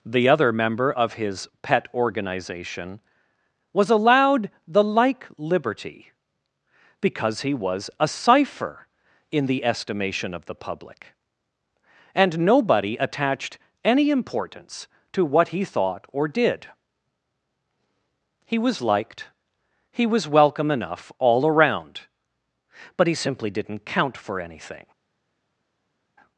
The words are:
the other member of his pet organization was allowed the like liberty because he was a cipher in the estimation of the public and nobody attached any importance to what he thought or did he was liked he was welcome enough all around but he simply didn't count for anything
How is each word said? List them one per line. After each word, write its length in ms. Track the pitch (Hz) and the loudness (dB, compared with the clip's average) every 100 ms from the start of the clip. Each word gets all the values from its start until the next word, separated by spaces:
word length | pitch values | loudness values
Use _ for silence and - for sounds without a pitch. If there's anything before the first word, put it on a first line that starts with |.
the 220 | 117 123 123 | 0 2 4
other 240 | 151 131 | 6 4
member 400 | 113 113 113 131 | 2 0 0 -2
of 260 | 127 113 | 0 -2
his 340 | - 104 92 - _ | -2 -6 -6 -14 _
pet 280 | - 127 - | 0 0 2
organization 1080 | 123 120 104 95 92 90 90 87 - 90 101 _ _ _ _ _ _ _ | -2 -2 -2 -6 -6 -8 -12 -10 -10 -12 -14 _ _ _ _ _ _ _
was 160 | 190 202 | -2 2
allowed 600 | 220 220 254 277 277 196 _ | 4 6 4 4 2 -2 _
the 180 | - 175 | 0 2
like 440 | 208 214 254 - - - | 2 2 2 0 -12 -12
liberty 720 | 151 175 120 101 - - - _ _ _ _ _ _ _ _ _ | -2 -2 -2 -6 -12 -16 -20 _ _ _ _ _ _ _ _ _
because 400 | 190 - 113 107 | -4 0 -4 -2
he 120 | 135 | -4
was 360 | 139 92 95 - _ | -2 -2 -4 -8 _
a 80 | 151 | -4
cipher 800 | - - 269 277 - 85 71 _ _ _ _ _ | 0 4 4 4 -4 -10 -10 _ _ _ _ _
in 180 | 151 135 | -2 0
the 180 | 131 | 0
estimation 680 | 120 110 - 104 98 92 101 | 0 -2 -6 -4 -4 -4 -8
of 120 | 87 | -10
the 100 | - | -12
public 580 | 87 - 82 - - - _ _ _ _ _ _ _ _ _ _ | -12 -10 -12 -14 -20 -20 _ _ _ _ _ _ _ _ _ _
and 240 | - 190 160 | 2 2 4
nobody 560 | 170 262 202 110 101 | 4 4 4 2 0
attached 640 | 117 131 - 139 135 - - _ _ | -4 -6 -2 -2 -2 -6 -14 _ _
any 260 | 214 262 294 | 0 2 2
importance 800 | 277 - 113 90 87 - - - _ _ | 0 -2 -6 -6 -12 -18 -20 -20 _ _
to 140 | - | -2
what 240 | 160 156 170 | 2 2 2
he 160 | 170 | -2
thought 400 | 185 - 95 95 - | -4 -2 -2 -4 -8
or 160 | 139 156 | -6 -4
did 380 | 233 226 85 - _ _ _ _ _ _ _ _ _ _ _ _ _ _ _ _ _ | 0 0 -2 -12 _ _ _ _ _ _ _ _ _ _ _ _ _ _ _ _ _
he 140 | _ 233 | _ -2
was 220 | 240 208 | 0 -2
liked 460 | 120 104 113 - - _ _ _ _ _ _ | 0 0 -2 -14 -20 _ _ _ _ _ _
he 160 | - 233 | -4 0
was 220 | 226 156 | 0 2
welcome 420 | 151 147 143 151 | 4 4 2 -2
enough 400 | 139 85 90 - - | -2 -4 -10 -14 0
all 260 | 127 117 | 2 4
around 560 | 156 156 151 98 76 - - _ _ _ _ _ _ - - | 4 4 4 2 -8 -20 -20 _ _ _ _ _ _ -20 -14
but 120 | - 170 | 0 0
he 80 | |
simply 360 | 156 135 127 110 | 0 -4 -4 -6
didn't 340 | 101 101 107 | -6 -8 -10
count 300 | - 196 143 | -6 -2 -2
for 240 | - - 95 | -4 -10 -8
anything 460 | 85 78 - 78 - _ _ _ _ _ _ _ _ _ _ _ _ _ _ | -8 -14 -18 -18 -18 _ _ _ _ _ _ _ _ _ _ _ _ _ _